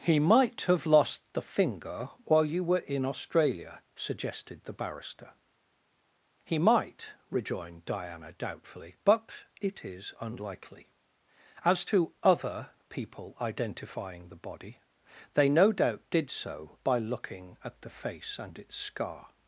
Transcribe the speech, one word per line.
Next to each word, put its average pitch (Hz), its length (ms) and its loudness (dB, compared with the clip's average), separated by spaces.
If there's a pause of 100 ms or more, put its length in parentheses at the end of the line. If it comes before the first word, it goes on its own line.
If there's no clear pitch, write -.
"He 156 180 4
might 214 420 4
have 180 260 2
lost 151 460 4
the - 100 -4
finger 104 640 -2 (140)
while 156 200 6
you 160 200 -2
were 175 200 2
in 139 220 -2
Australia," 131 800 -2 (120)
suggested - 680 -8
the 110 100 -10
barrister. - 600 -10 (1080)
"He 165 140 0
might," 180 540 2 (180)
rejoined 87 560 -4
Diana 85 480 -8
doubtfully, 90 600 -10 (100)
"but - 380 2 (180)
it 196 240 -6
is 95 340 -10
unlikely. 104 720 -10 (760)
As 180 220 2
to 175 300 2 (100)
other 131 460 2 (180)
people 104 540 -10
identifying 104 880 -6
the 90 120 -16
body, 95 380 -12 (540)
they 143 160 6
no 180 240 6
doubt 123 360 0
did 160 200 0
so 78 560 -10
by 123 120 4
looking 107 640 -6
at - 200 -12
the - 100 -14
face - 480 -10
and 95 180 -12
its - 200 -14
scar. 80 560 -8 (140)